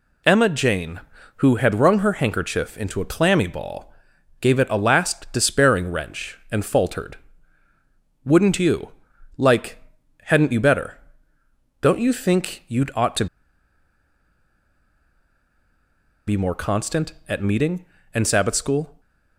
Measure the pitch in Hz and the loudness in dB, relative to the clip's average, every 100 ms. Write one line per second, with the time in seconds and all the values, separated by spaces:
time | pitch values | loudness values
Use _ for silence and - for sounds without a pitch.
0 | _ _ 156 208 226 139 127 95 82 85 | _ _ 2 4 2 2 0 -2 -6 -12
1 | - - - - 135 113 123 104 151 208 | -18 -20 -20 0 2 4 2 4 4 4
2 | 208 185 120 95 87 90 76 - 104 - | 0 0 -2 -2 -4 -6 -6 -8 -8 -6
3 | 92 - 170 190 90 - 50 50 - - | -8 -2 2 2 0 -6 -12 -14 -16 -20
4 | _ _ _ _ 123 131 131 107 107 143 | _ _ _ _ 2 2 2 0 2 2
5 | 180 - - 123 - - 135 95 87 82 | 0 -8 -8 -4 -2 2 2 2 -2 -6
6 | 71 - - - - 107 - 131 90 - | -8 -12 -14 -16 -6 -6 0 0 0 -4
7 | - - - _ _ _ _ _ _ _ | -12 -18 -20 _ _ _ _ _ _ _
8 | _ _ 127 165 202 - 175 92 - - | _ _ 2 4 4 2 0 -2 -6 -18
9 | _ _ - - 131 120 - - - _ | _ _ -20 2 4 4 0 -20 -20 _
10 | _ _ - 156 151 117 135 110 - - | _ _ 0 2 2 2 2 0 -4 -16
11 | - _ _ _ _ _ _ _ 143 214 | -20 _ _ _ _ _ _ _ 0 2
12 | 240 240 - 180 180 - _ 117 139 - | 0 0 0 0 -2 -14 _ -4 -2 -2
13 | 120 - 104 _ _ _ _ _ _ _ | -2 -2 -6 _ _ _ _ _ _ _
14 | _ _ _ _ _ _ _ _ _ _ | _ _ _ _ _ _ _ _ _ _
15 | _ _ _ _ _ _ _ _ _ _ | _ _ _ _ _ _ _ _ _ _
16 | _ _ - 104 92 85 - 104 - 160 | _ _ -4 -2 -2 -4 -2 -2 -2 -4
17 | 156 - - 104 101 107 151 180 - _ | -6 -10 -8 -4 -2 0 -2 -4 -12 _
18 | _ 113 107 104 98 - - 139 156 - | _ -4 0 0 0 -4 -2 -4 -4 -16
19 | _ _ _ | _ _ _